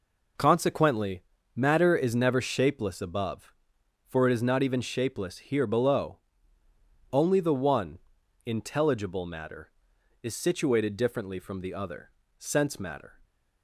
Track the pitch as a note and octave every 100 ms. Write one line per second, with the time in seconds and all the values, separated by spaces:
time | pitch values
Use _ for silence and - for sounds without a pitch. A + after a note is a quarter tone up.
0 | _ _ _ - C#3+ E3+ F3+ - D#3 A2
1 | G2+ F#2 _ _ _ - C#3 D#3+ F3 E3
2 | B2+ A#2+ B2+ B2 - - C3 - G#2 -
3 | F#2 F#2+ F#2 C#2+ - _ _ _ _ _
4 | _ C3 B2+ A#2+ B2 C3 C3+ B2+ A2+ -
5 | C3+ A#2 F#2 - - C#3+ A#2 A2+ C3 C3
6 | D#2 - _ _ _ _ _ _ _ _
7 | _ C3+ E3+ F#3+ E3+ C3+ C#3 C3 E2+ F#2
8 | _ _ _ _ - A2+ - D3 D#3 A#2+
9 | G2+ F#2 F2 D#2+ D#2 - D#2 _ _ _
10 | _ _ A#2+ - F3 F3 D3+ A#2 G#2+ G2+
11 | A#2+ - F#2+ F#2 - F#2+ F#2 E2+ F#2+ D2+
12 | - _ _ _ - D3 D3 - F2+ C#2+
13 | - - _ _ _ _